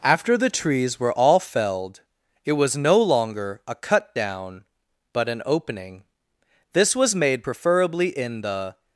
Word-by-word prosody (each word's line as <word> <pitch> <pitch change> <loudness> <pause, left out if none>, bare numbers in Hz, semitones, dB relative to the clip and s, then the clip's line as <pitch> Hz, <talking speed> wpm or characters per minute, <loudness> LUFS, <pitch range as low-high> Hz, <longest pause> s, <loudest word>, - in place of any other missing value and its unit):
After 170 +10 +4
the 255 +2 +1
trees 130 - -1
were 120 -1 0
all 125 +9 +6
felled, 95 - -5 0.4
it 150 - -1
was 145 -2 +1
no 155 +8 +4
longer 110 - -1
a - - -7
"cut - - -1
down" 95 -1 -6 0.5
but 120 -1 -2
an 115 -1 -5
"opening." 95 - -5 0.7
This 195 +6 +4
was 260 -4 +3
made 135 -7 +1
preferably 175 +6 0
in 120 -4 -6
the 95 -2 -6
125 Hz, 145 wpm, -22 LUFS, 100-170 Hz, 0.7 s, all